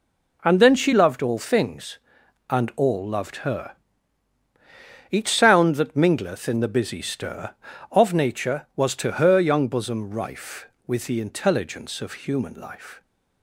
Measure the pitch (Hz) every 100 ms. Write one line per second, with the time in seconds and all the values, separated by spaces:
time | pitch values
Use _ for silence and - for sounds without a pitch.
0 | _ _ _ _ 165 185 240 269 - 233
1 | 165 127 127 113 - 233 117 73 - -
2 | _ _ _ _ - 127 117 - 139 98
3 | 101 107 98 - 147 101 - - _ _
4 | _ _ _ _ _ _ _ - - -
5 | _ 196 - - 226 185 170 143 151 143
6 | 180 143 90 92 - 117 113 117 107 92
7 | - - 98 - - _ - - - 190
8 | 220 170 135 - 127 120 _ - 135 -
9 | 127 113 170 190 170 147 127 127 113 113
10 | 101 110 80 69 - - - _ - 120
11 | - 117 104 - 196 139 85 - - -
12 | 101 - - 139 98 - - - - -
13 | _ _ _ _